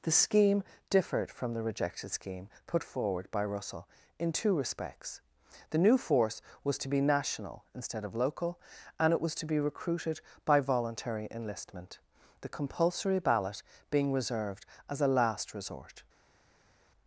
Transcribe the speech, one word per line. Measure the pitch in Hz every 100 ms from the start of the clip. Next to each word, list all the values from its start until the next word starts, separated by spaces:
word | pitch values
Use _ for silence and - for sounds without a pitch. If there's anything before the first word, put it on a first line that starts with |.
The | -
scheme | - - 214 202 202 - - _
differed | 190 - 123 98
from | - 120
the | 117
rejected | 113 104 87 - -
scheme | - 98 92 98 -
put | - 165
forward | - 135 107 90 95
by | 104
Russell | 104 101 - 87 - _ _ _
in | 170
two | 160 214 175
respects: | 127 - 85 - - - _ _ _ - -
the | 160
new | 190
force | 254 - 139 110 - - -
was | 139 135
to | 135
be | 139
national | 139 143 - - 98 - _
instead | 123 - 110
of | 101
local, | 113 131 - 175 175 - - - _
and | 160
it | 165
was | 165
to | -
be | 156 151
recruited | 147 - - 170 165 156 - -
by | - 147
voluntary | 131 127 117 113 131 110 107
enlistment, | 113 110 104 - 92 87 - _ _ - _
the | -
compulsory | - 143 - 170 - 196 190
ballot | 143 117 98 101 - - _
being | 147 143
reserved | 135 120 117 104 98 - - -
as | 139
a | 139
last | 131 113 107 -
resort. | 104 95 73 - - - _ _ _ _ _ _ _ _ _